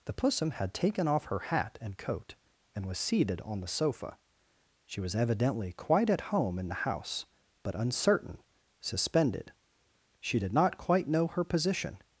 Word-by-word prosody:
The -, -, -6 dB
Pussum 250 Hz, -, +2 dB
had 95 Hz, -4 st, -4 dB
taken 185 Hz, -2 st, +1 dB
off 150 Hz, 0 st, +2 dB
her -, -, -3 dB
hat -, -, -2 dB
and 100 Hz, -4 st, -9 dB
coat, -, -, -7 dB, 0.4 s
and 100 Hz, -2 st, -6 dB
was 95 Hz, -1 st, -5 dB
seated 100 Hz, -, +2 dB
on 105 Hz, -1 st, -6 dB
the 90 Hz, -, -9 dB
sofa. 145 Hz, -, -1 dB, 0.7 s
She 100 Hz, -, -7 dB
was 90 Hz, +2 st, -3 dB
evidently 115 Hz, -3 st, +1 dB
quite 190 Hz, -, +3 dB
at 200 Hz, 0 st, +1 dB
home 160 Hz, -, +1 dB
in 95 Hz, -1 st, -5 dB
the -, -, -4 dB
house, -, -, -3 dB, 0.4 s
but -, -, -5 dB
uncertain, 120 Hz, +2 st, +2 dB, 0.4 s
suspended. -, -, +2 dB, 0.7 s
She 120 Hz, -, 0 dB
did 95 Hz, -1 st, -4 dB
not 185 Hz, +7 st, +4 dB
quite 180 Hz, +1 st, +2 dB
know 160 Hz, +2 st, +3 dB
her 175 Hz, +1 st, -1 dB
position. 170 Hz, -, 0 dB
125 Hz, 165 wpm, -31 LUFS, -, 0.7 s, not